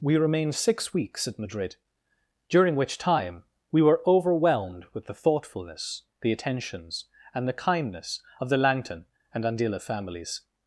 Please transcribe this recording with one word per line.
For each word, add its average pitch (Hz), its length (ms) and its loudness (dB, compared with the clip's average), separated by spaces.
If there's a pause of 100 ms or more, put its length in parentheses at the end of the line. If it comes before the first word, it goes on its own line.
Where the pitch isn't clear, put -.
We 151 140 4
remained 156 380 2
six - 400 -2
weeks - 320 -4
at 117 100 -8
Madrid, 101 380 -6 (720)
during 175 260 4
which 139 220 -2
time 92 480 -2 (260)
we 156 120 6
were 156 240 6
overwhelmed 160 880 2
with 107 120 -10
the 101 80 -10
thoughtfulness, - 920 -4 (180)
the 113 100 2
attentions 107 720 -6 (300)
and 123 140 -2
the 127 120 -6
kindness 135 640 -4 (180)
of 127 100 -6
the 135 80 4
Langton 131 480 0 (280)
and 113 100 -4
Andilla 113 360 0
families. 90 640 -8 (240)